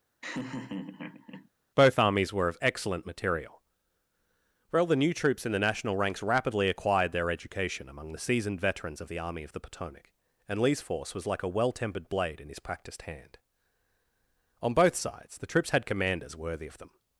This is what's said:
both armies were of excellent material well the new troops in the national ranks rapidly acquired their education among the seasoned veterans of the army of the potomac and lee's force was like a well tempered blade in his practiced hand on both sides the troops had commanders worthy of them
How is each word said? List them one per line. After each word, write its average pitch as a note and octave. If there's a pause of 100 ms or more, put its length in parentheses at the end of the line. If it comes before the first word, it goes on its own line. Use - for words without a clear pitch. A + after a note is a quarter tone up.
(1800)
both C3+
armies G2+
were F#2
of E2+
excellent G2+
material E2+ (1080)
well E3+
the D#3+
new D3+
troops C3
in A2+
the G2
national G#2+
ranks G2
rapidly G#2+
acquired F#2
their F2
education E2+
among D2+
the D#2+
seasoned G#2
veterans F2+
of D#2+
the E2+
army E2+
of D2
the -
potomac - (340)
and G#2
lee's C#3+
force D2+
was F#2+
like G2
a F#2+
well A2
tempered F#2+
blade F2
in D2
his C#2+
practiced -
hand C#2 (1200)
on A#2+
both E3+
sides -
the -
troops -
had -
commanders F#2
worthy D#2+
of D2
them E2 (280)